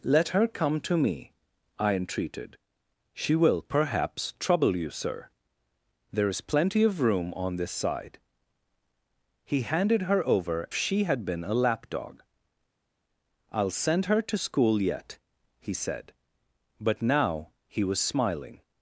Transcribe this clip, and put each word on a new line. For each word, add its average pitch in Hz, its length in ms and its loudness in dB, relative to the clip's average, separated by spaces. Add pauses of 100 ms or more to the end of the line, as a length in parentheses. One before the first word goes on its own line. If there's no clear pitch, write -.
"Let 147 260 4
her 214 180 2
come 156 340 0
to 175 160 0
me," 92 360 0 (440)
I 104 160 2
entreated: - 640 -4 (540)
"she - 240 0
will, 139 240 6
perhaps, 120 800 -2
trouble 151 340 2
you, 82 160 -2
sir: - 380 -8 (800)
there 104 200 2
is 92 100 -4
plenty 190 440 0
of 190 180 0
room 92 320 0
on 92 240 -4
this 87 140 -4
side." - 460 -6 (1300)
He 143 160 0
handed 190 440 0
her 190 220 0
over 85 480 0
she 208 300 0
had 139 200 -2
been 85 180 -4
a 95 120 -4
lapdog. 113 680 -2 (1300)
"I'll 101 180 0
send 170 360 0
her 214 160 2
to 214 160 -4
school 110 420 2
yet," 82 380 -4 (420)
he 98 140 -6
said, - 400 -8 (640)
but 107 220 0
now 113 480 0 (180)
he 107 160 -2
was 95 160 0
smiling. 82 600 -2 (200)